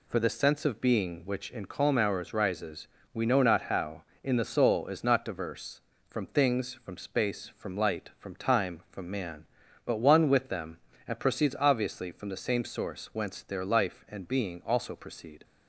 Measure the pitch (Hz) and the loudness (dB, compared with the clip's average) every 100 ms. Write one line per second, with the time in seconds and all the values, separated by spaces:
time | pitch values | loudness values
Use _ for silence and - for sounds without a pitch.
0 | _ 120 113 - 139 147 147 110 127 120 | _ 0 0 2 0 2 -2 0 2 2
1 | 90 85 87 101 - 117 98 - 147 131 | 0 -6 -6 -6 -6 -10 -10 0 2 4
2 | 107 95 87 107 101 87 82 78 - _ | 2 0 -2 0 0 -2 -8 -12 -18 _
3 | _ 113 113 135 123 104 - 101 78 78 | _ -2 2 4 6 4 2 -2 -2 -10
4 | _ _ 135 123 113 - 127 92 87 95 | _ _ -2 -2 0 4 4 4 0 -4
5 | 120 117 - 92 85 71 - - _ _ | 2 2 0 -6 -6 -8 -14 -18 _ _
6 | _ 113 98 - 131 123 123 - - 92 | _ -8 -2 2 2 0 -4 -10 -12 -12
7 | - 120 104 - - _ 101 92 107 85 | -4 -2 -2 -4 -14 _ -8 0 0 0
8 | - _ 98 - - 120 92 85 _ - | -8 _ -14 -6 2 2 2 -6 _ -10
9 | 90 101 87 76 76 _ _ - - 113 | -6 -6 -6 -8 -16 _ _ -10 -4 2
10 | 127 160 156 131 - 90 80 82 _ - | 6 6 6 4 2 -6 -6 -12 _ -20
11 | - 117 135 - 147 - 143 120 104 - | -8 -2 -2 2 0 4 2 4 0 -4
12 | 90 - 104 95 - 123 113 - 92 78 | -8 -6 -8 -6 -2 -2 -2 -4 -4 -6
13 | - 110 101 - - 95 95 113 95 - | -8 -4 -4 -6 -8 -6 2 2 2 -4
14 | - 104 92 135 101 87 - 120 - 87 | -12 -10 -2 -2 -2 -6 -2 -2 -2 -10
15 | - - 80 76 - _ | -12 -14 -16 -16 -20 _